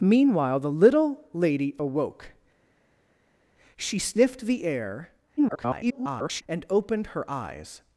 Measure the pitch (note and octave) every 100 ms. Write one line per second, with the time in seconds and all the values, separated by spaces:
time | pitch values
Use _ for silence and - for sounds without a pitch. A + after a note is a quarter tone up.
0 | F#3 A#3+ C#4 F#3 C3 C3+ C#3+ D3+ G#3+ D4+
1 | D4+ C#4 - E3+ F3 C#3+ C#3 - D3 C#3
2 | A#2+ - - _ _ _ _ _ _ _
3 | _ _ _ _ _ _ _ - - G3
4 | - G#3 C4 - A3 B3+ E3+ C3+ G#2 G#2+
5 | E3+ _ _ - C#4+ - A#3+ - A#3+ C4
6 | C4+ B2 - - - E3 - G3+ G#3 A3
7 | G#3+ D#3+ - C#3 F#2 D2 D#2+ - _